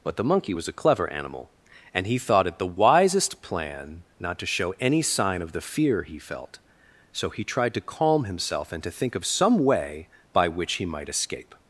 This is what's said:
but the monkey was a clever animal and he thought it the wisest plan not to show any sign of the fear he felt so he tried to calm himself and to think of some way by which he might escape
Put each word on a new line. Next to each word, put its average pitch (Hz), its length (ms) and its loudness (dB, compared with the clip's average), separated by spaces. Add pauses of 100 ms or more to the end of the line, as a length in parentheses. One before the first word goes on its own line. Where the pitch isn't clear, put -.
but 80 140 -6
the 107 60 -2
monkey 156 300 2
was 82 160 -4
a 85 60 -8
clever 98 380 2
animal 69 400 -10 (420)
and 92 140 0
he 120 100 0
thought 98 300 4
it 82 100 -4
the 95 100 -2
wisest 156 760 4
plan 78 640 -8 (160)
not 87 200 -6
to 92 60 -8
show 90 340 -2
any 139 220 2
sign 95 400 0
of 82 100 -8
the 82 100 -6
fear 127 420 0
he 76 160 -14
felt 67 420 -12 (520)
so - 180 -4
he 107 160 -8
tried 120 280 -2
to 107 80 -2
calm 156 440 2
himself 85 460 -4
and 82 120 -8
to 87 80 -6
think - 240 -4
of 101 100 -4
some 220 320 4
way 80 520 2 (240)
by 87 140 6
which 85 260 -2
he 98 120 -4
might 76 240 -6
escape - 460 -6 (140)